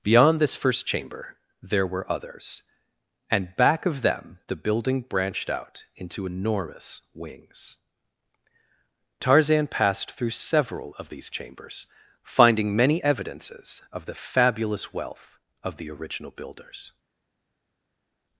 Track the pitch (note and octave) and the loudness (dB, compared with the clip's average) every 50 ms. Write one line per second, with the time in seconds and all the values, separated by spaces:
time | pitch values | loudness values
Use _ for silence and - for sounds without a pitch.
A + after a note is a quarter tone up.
0 | _ G#2 A2 A#2 C3+ D#3 E3 D#3 D#3 - - - - C3 B2 - - - - E2 | _ 8 8 8 8 8 6 4 2 2 2 2 2 0 0 2 -2 -2 -4 -4
1 | - B1+ - B1+ - - - _ _ _ _ _ - F#2+ G#2 G2 F#2+ F2+ F2+ F#2 | -4 -6 -12 -12 -14 -16 -18 _ _ _ _ _ -6 -2 0 0 2 0 -2 -6
2 | F#2+ - E2+ D2+ - D#2+ - - - - - - _ _ _ _ _ _ _ _ | -2 -2 -4 -4 -4 -10 -14 -12 -10 -10 -10 -12 _ _ _ _ _ _ _ _
3 | _ _ _ _ _ _ A2+ G2+ F#2+ F2 - - B2+ C3+ D#3+ D#3 - F3 D3 C3+ | _ _ _ _ _ _ -2 -2 -2 -4 2 4 4 4 4 4 -2 -4 -2 2
4 | A2+ G2 C2+ - - D2+ E2+ - _ - F#2+ D#2 _ G#2+ G#2+ A#2 A#2 C3 C3 C3 | 0 0 0 0 -8 -16 -20 -20 _ -8 -8 -4 _ 0 0 0 0 0 -2 -2
5 | A#2+ _ G2+ F#2+ F#2 F#2+ F#2 - - - C#2+ C2 - - _ - - _ _ - | -2 _ -2 0 0 0 -4 -6 -4 -4 -4 -6 -6 -10 _ -14 -14 _ _ -12
6 | F#2 F2 - - F#2+ F#2 F2+ F#2 G2 A2 A2 G2+ F2 D2 C#2+ C#2+ - - - - | -6 -6 -4 -4 -4 -4 -4 -2 0 0 0 0 -2 -6 -8 -10 -10 -10 -10 -10
7 | _ _ _ D#2 E2 D#2 C2+ - - _ - - - - - _ _ _ _ _ | _ _ _ -12 -10 -10 -12 -16 -20 _ -8 -8 -8 -8 -12 _ _ _ _ _
8 | _ _ _ _ _ _ _ _ _ _ _ _ _ _ _ _ _ _ _ _ | _ _ _ _ _ _ _ _ _ _ _ _ _ _ _ _ _ _ _ _
9 | _ _ _ _ - C3 C3+ D#3 D3 C#3+ D#3 D3+ D3+ C#3+ - - G#2+ G2+ G2 - | _ _ _ _ 4 6 6 6 6 4 2 2 2 -2 0 2 2 2 2 0
10 | - - - - B2 A#2 - - - - - D#3 C3+ - F2+ D#2 C2 D2 - - | -6 -10 -6 -4 -4 -2 0 0 0 2 2 2 2 0 -6 -10 -10 -10 -12 -12
11 | - - D#2 C#2 - - - - C2 B1 C2+ - C2+ - - - - _ _ _ | -12 -12 -10 -8 -8 -8 -8 -8 -12 -12 -14 -16 -14 -12 -12 -12 -12 _ _ _
12 | _ _ _ _ _ - - - A#2+ A#2 A2+ G#2+ G#2 G#2 G2+ A2 B2 C#3+ D#3 F3 | _ _ _ _ _ -4 6 6 6 6 6 4 0 0 2 4 4 4 2 2
13 | - D3 C#3 A2 F#2 - C#2+ - - - - - - - - - - _ - F2+ | 2 0 0 0 -4 -10 -6 -6 -8 -8 -8 -10 -8 -8 -8 -8 -10 _ -12 -10
14 | D#2+ - G2 - - - - C3+ B2 B2+ A2+ A2 A2 G#2+ G#2 F#2+ - - - F2 | -10 -8 -12 -12 -14 0 2 4 4 4 4 0 -4 -2 -2 -4 -6 -6 -6 -8
15 | D2 B1+ - - - - _ _ _ _ _ _ - F#2 E2+ - D#2+ D#2 D2+ C#2+ | -6 -6 -10 -14 -18 -20 _ _ _ _ _ _ -8 -8 -8 -8 -10 -10 -8 -10
16 | D#2+ D#2 - - D2+ C#2+ _ - D2 C#2 C#2+ - - - - - - - _ _ | -8 -10 -8 -10 -10 -12 _ -12 -12 -12 -12 -16 -20 -16 -16 -16 -16 -16 _ _
17 | _ _ _ _ _ _ _ _ _ _ _ _ _ _ _ _ _ _ _ _ | _ _ _ _ _ _ _ _ _ _ _ _ _ _ _ _ _ _ _ _
18 | _ _ _ _ _ _ _ | _ _ _ _ _ _ _